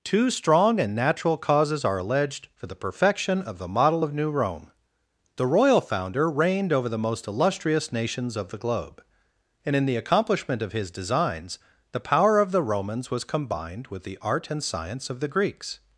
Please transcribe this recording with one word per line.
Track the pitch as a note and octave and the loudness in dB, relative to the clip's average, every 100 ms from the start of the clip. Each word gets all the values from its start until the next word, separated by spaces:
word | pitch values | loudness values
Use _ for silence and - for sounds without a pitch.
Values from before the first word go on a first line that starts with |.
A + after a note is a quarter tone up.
Two | - G3+ B3+ | 0 2 2
strong | - - D#3 G#3+ A3 | 0 4 6 6 4
and | A2+ | 0
natural | A2 C3+ D#3+ E3 D#3 | 2 0 2 0 0
causes | - D3 D3+ D3+ | 2 4 4 2
are | G#2+ F#2+ | 0 0
alleged | F#2 C3+ D3 C#3 - | 0 0 0 -6 -16
for | _ F2+ | _ -12
the | |
perfection | - G2 - F#3 G3 - F#3 | -6 -8 2 2 2 0 -2
of | F#3+ F#2 | -2 -8
the | F2 | -2
model | G#2+ D3 E3 | 4 4 4
of | D#3 | 0
new | D3 D3+ | 0 -2
Rome. | D3 G#2 D#2+ - _ _ _ _ _ _ - | 0 0 -2 -14 _ _ _ _ _ _ -2
The | B2+ | 2
royal | E3+ C4+ A3+ | 4 6 4
founder | - G2 F#2 A2 E3 | 2 -4 -2 0 0
reigned | C#3+ E3+ G3 F#3+ | 2 2 2 2
over | C#3 A#2+ | 0 0
the | A2 | -2
most | A2+ A2+ - | -2 -2 -6
illustrious | G#2+ F3+ F#3 D#3+ D#3 - | 2 2 2 0 0 0
nations | A#2 A#2 - B2 A2 | -4 -2 -4 -4 -4
of | G2 | -6
the | G#2+ | -6
globe; | A#2 A2+ - - _ _ _ _ _ _ | -2 -2 -4 -14 _ _ _ _ _ _
and | - | -2
in | C#3 C3+ | 0 0
the | A#2+ | -2
accomplishment | - F#3 A3 F#3+ - A#2+ | 2 0 2 -2 -2 -4
of | G#2 | -4
his | A2 F#2+ | -4 -6
designs, | F#2 F#2 C3 E3 D#2+ F2+ - _ _ _ | -8 -2 0 0 -4 -10 -16 _ _ _
the | B2 | -10
power | - D3 G3+ G#3+ | 0 4 4 4
of | G3 | 2
the | F#3 | 0
Romans | B2+ G2+ G2 A2+ B2+ | 0 -2 -2 -6 -4
was | B2 | -6
combined | - D#3 C3 E2 E2 F#2+ B2+ | -4 -4 -4 -6 -6 -10 -10
with | F#2+ | -10
the | G2 F#2+ | -10 -6
art | G#2+ C3 - | -2 -2 -2
and | D3+ | -6
science | - F2+ E2 B2+ - | -4 -6 -6 -8 -8
of | B2 | -6
the | C#3+ | -2
Greeks. | F#3 F#3+ - - - _ | -2 -2 -4 -14 -16 _